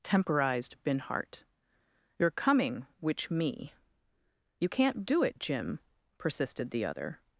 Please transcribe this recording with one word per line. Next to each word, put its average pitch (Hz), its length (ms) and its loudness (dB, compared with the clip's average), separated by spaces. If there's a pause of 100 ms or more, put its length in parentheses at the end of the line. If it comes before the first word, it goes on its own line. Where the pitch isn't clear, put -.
temporized 139 800 2
Binhart. - 600 -2 (760)
"You're 170 120 4
coming 180 560 2 (140)
which - 300 -2
me!" 160 420 -2 (880)
"You 180 80 0
can't 233 380 2
do 320 160 2
it, - 160 0
Jim," 104 420 -4 (380)
persisted 131 520 -4
the 113 140 -2
other. 78 360 -6 (200)